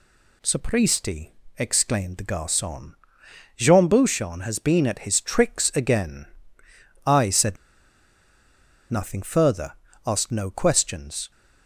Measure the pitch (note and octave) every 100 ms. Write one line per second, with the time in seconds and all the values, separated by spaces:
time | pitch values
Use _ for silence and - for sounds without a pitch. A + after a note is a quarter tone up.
0 | _ _ _ _ - - - A#3 G#3+ -
1 | - D#2+ D#2 - - - B2 - - A2
2 | F#2 F#2 G2 F2+ D#2+ - F2+ C#2 D2 -
3 | _ _ - - - - A#2+ F3+ F3 A3
4 | C4+ - F#2 F2+ G2+ G#2+ D3 F3 C3 G#2
5 | - - - - A#3+ - - D3+ B2 A#2
6 | E2 C#2 C#2+ - - - - - - -
7 | - C#3+ G#2+ - G#2+ F#2 _ _ _ _
8 | _ _ _ _ _ _ _ _ _ A2
9 | - G2+ - E3 D#3 F#2+ C#2+ - _ _
10 | - G#2 - A2 F#2+ - G#2 - - E2+
11 | C#2+ - - _ _ _